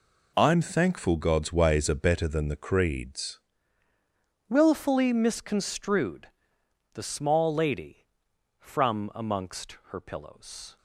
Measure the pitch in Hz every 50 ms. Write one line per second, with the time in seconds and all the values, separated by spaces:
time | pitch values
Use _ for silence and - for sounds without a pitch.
0 | _ _ _ _ _ _ _ 92 113 143 175 170 156 - - 160 175 185 175 -
1 | - 95 85 78 78 82 80 78 73 - 82 85 85 80 76 76 73 - - 69
2 | - 87 87 - 87 78 76 80 76 73 73 - - - 95 95 92 82 69 65
3 | 62 65 - - - - - _ _ _ _ _ _ _ _ _ _ _ _ _
4 | _ _ _ _ _ _ _ _ _ _ 220 285 320 320 302 - - 285 269 262
5 | 262 254 240 226 226 233 - - - - 214 202 - - - - - - 104 190
6 | 135 90 73 65 - - _ _ _ _ _ _ _ _ _ _ _ _ _ 113
7 | 107 - - - 143 147 151 160 165 160 151 151 160 151 120 87 78 71 - _
8 | _ _ _ _ _ _ _ _ _ _ _ _ _ - - 151 135 120 110 107
9 | 104 104 - 113 113 110 104 98 92 92 - - - - - - _ - - 90
10 | _ - 95 78 73 - - - - - - - - - - _